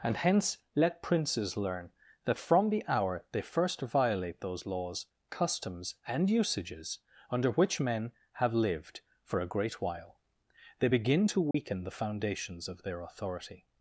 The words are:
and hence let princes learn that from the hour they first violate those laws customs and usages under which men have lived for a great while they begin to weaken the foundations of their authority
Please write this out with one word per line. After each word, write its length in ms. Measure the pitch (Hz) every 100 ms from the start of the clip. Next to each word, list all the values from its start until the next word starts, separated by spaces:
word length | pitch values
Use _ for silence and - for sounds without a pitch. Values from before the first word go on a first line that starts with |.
and 140 | 117 113
hence 400 | 175 202 - - _
let 280 | - 165 -
princes 520 | - 170 151 - 101
learn 360 | - 98 92 87 _ - _
that 120 | - 120
from 320 | - 170 214
the 140 | 214 -
hour 380 | 123 95 90 -
they 100 | 110
first 400 | - - 180 -
violate 600 | 127 139 123 98 90 -
those 240 | 95 90
laws 420 | 101 92 90 90 - _ _
customs 680 | - 170 - - 90 90 - -
and 220 | 127 190
usages 720 | 226 208 - 87 82 82 - _ - -
under 220 | 123 127
which 300 | 113 185 -
men 320 | 131 113 117 _ _
have 200 | - 123
lived 480 | 117 110 80 - - _ _
for 160 | _ 98
a 80 | 90
great 320 | 104 110 -
while 380 | 92 85 82 _ _ _ _ _ - _
they 80 | 127
begin 400 | 123 110 156 208
to 140 | 202
weaken 420 | 156 147 - 95
the 80 | 90
foundations 760 | - 110 107 107 98 - 85 87
of 140 | 90
their 180 | 98 87
authority 680 | 87 - 98 90 - - _ _